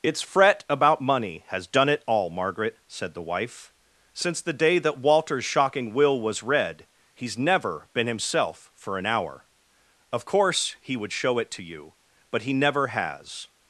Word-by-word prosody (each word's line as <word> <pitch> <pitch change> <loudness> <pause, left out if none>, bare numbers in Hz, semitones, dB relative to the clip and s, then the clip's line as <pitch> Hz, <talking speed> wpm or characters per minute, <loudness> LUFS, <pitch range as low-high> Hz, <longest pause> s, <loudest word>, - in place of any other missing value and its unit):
"It's 160 0 0
fret 195 +2 +5
about 145 0 +4
money 120 -11 -1
has 95 -1 -6
done 135 +10 +4
it 145 - +1
all, 110 -5 +1
Margaret," 95 +3 -4
said - - -9
the - - -10
wife. - - -6 0.4
"Since 170 -2 -2
the 170 -1 -4
day 160 +2 +4
that 150 -4 -1
Walter's 155 +4 +3
shocking 135 -6 0
will 140 -2 +4
was 110 -1 -3
read, - - 0 0.3
he's 120 -3 -7
never 180 +9 0
been 120 -1 +1
himself 115 -4 -2
for 95 - -7
an 95 - -5
hour. 115 -1 -2 0.7
Of - - -4
course 190 -4 +2
he 130 - -5
would 105 -5 -7
show 125 -1 0
it 115 - -2
to 100 - -9
you; 80 -3 -16 0.4
but - - -2
he 135 +4 -4
never 140 0 +2
has." 120 -2 -6
135 Hz, 175 wpm, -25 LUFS, 110-150 Hz, 0.7 s, fret